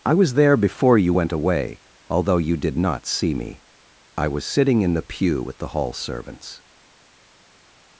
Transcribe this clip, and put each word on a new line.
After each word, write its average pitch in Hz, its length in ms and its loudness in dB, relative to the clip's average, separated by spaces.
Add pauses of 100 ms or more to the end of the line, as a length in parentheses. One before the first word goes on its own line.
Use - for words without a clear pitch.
I 135 80 2
was 170 200 2
there 143 240 6
before 117 400 4
you 87 160 4
went 85 220 2
away, 76 480 -2 (280)
although 87 280 0
you 85 200 0
did 73 200 -4
not 80 280 -2
see 82 300 -4
me. 57 280 -10 (540)
I 76 120 -2
was 73 160 -4
sitting 131 380 2
in 87 100 2
the 82 100 0
pew 78 400 -2
with 60 180 -10
the - 100 -8
Hall 67 240 -4
servants." - 680 -12 (1400)